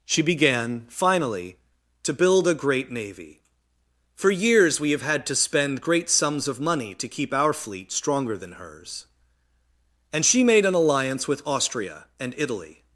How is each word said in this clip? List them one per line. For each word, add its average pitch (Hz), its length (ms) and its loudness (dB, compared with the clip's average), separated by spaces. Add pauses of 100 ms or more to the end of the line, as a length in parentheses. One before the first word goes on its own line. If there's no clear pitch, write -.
She - 160 0
began, 127 680 2
finally, 127 680 0 (460)
to 156 100 -2
build 180 340 4
a 175 60 4
great 131 380 -2
navy. 98 500 -12 (760)
For 196 160 2
years 196 480 4
we 151 120 0
have 143 100 0
had 143 260 -2
to 143 80 -4
spend 143 460 0
great 170 280 0
sums 147 380 0
of 127 120 -6
money 143 360 -2
to - 120 -8
keep 135 260 -6
our 143 200 2
fleet 95 380 -10
stronger 135 460 -2
than 87 160 -14
hers. 82 520 -16 (1080)
And 156 120 0
she 254 180 2
made 220 220 6
an 190 80 2
alliance 135 540 2
with 139 180 -2
Austria 113 600 -4 (140)
and 123 180 -8
Italy. 104 460 -8 (120)